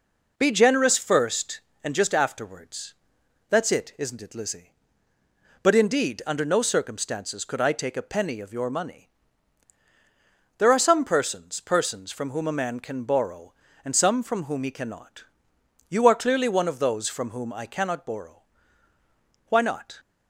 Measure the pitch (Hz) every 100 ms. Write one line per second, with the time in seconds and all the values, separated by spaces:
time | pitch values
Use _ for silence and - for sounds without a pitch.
0 | _ _ _ _ 285 196 240 262 262 -
1 | - 175 113 - - - _ _ 147 147
2 | 196 160 139 - 104 90 82 - - _
3 | _ _ _ _ _ 214 220 139 - -
4 | 135 120 104 113 104 87 90 _ _ _
5 | _ _ _ _ _ _ 190 220 208 269
6 | 175 107 - 147 151 196 240 175 135 107
7 | - 110 98 101 - - 131 151 131 127
8 | - 202 190 113 101 117 123 147 170 78
9 | _ _ _ _ _ _ _ _ _ _
10 | _ _ _ _ _ _ 220 254 339 330
11 | 277 160 127 92 82 - - 180 - 101
12 | 95 - 139 143 156 147 123 120 - 135
13 | 117 139 104 87 85 _ _ _ 135 -
14 | 180 247 233 214 143 143 131 - 120 95
15 | - - - _ _ _ _ _ _ 190
16 | 240 220 240 262 254 185 175 131 135 110
17 | 107 - 120 123 117 110 117 - 190 165
18 | - 110 82 78 _ _ _ _ _ _
19 | _ _ _ _ _ 233 226 85 - -
20 | _ _